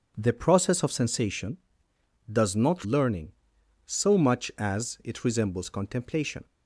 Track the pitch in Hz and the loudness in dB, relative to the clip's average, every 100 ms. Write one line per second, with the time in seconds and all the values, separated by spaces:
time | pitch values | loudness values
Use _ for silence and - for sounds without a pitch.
0 | _ - 117 117 - 180 180 180 139 - | _ -2 0 2 4 4 4 0 0 0
1 | 120 - 107 - 95 175 _ _ _ _ | -2 0 -2 -2 -8 -10 _ _ _ _
2 | _ _ - 107 107 104 131 180 101 139 | _ _ -2 2 2 2 2 0 0 0
3 | 131 95 78 _ _ _ _ _ - - | 2 -2 -8 _ _ _ _ _ -10 -2
4 | 202 202 139 123 - - 104 101 117 - | 2 4 4 2 -4 -4 -2 -2 -4 -10
5 | - - 127 117 104 90 90 101 104 123 | -12 -4 -2 0 -2 -4 -8 -8 -6 -6
6 | - 160 143 - - _ | -4 -4 -4 -10 -16 _